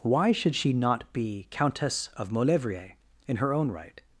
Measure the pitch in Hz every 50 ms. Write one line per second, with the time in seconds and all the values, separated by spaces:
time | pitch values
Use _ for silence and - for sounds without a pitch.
0 | - 117 123 147 185 226 214 - - 175 143 - - 143 127 123 123 120 123 117
1 | - - - 123 113 110 104 101 95 _ - - 147 143 - - 151 135 - -
2 | - - - - 107 95 107 113 123 143 170 156 127 113 95 90 90 95 - _
3 | _ _ - _ _ - 127 98 131 139 143 151 156 131 95 80 78 82 - -
4 | _ _ _ _